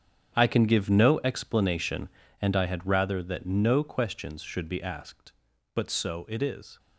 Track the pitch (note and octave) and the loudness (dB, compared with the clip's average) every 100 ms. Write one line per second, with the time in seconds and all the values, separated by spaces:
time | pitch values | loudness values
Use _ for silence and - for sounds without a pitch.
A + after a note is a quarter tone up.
0 | _ _ _ - A#2+ B2 A2 A2 G2+ G2+ | _ _ _ 2 4 4 4 4 4 6
1 | A#2 D#3 B2+ - - A2+ G2 E2+ - D#2+ | 6 4 -2 -4 -2 0 2 0 -4 -6
2 | - _ _ _ G2+ F#2+ F2+ F2+ F#2 F#2+ | -8 _ _ _ 0 0 0 -2 0 0
3 | F#2+ F#2+ F2 F2+ F#2 G2 A2 C3+ D3+ - | 2 -2 -4 -6 -2 0 2 2 0 -4
4 | A2+ - D2+ D#2 - - D#2+ F2+ F#2 D2+ | -4 -6 -10 -12 -8 -8 -6 -6 -6 -10
5 | - - - _ _ _ _ - G#2 - | -14 -20 -20 _ _ _ _ -6 -4 -4
6 | F#2+ E2+ E2+ A2 C#3 - - - _ | -4 -6 -8 -6 -6 -6 -16 -20 _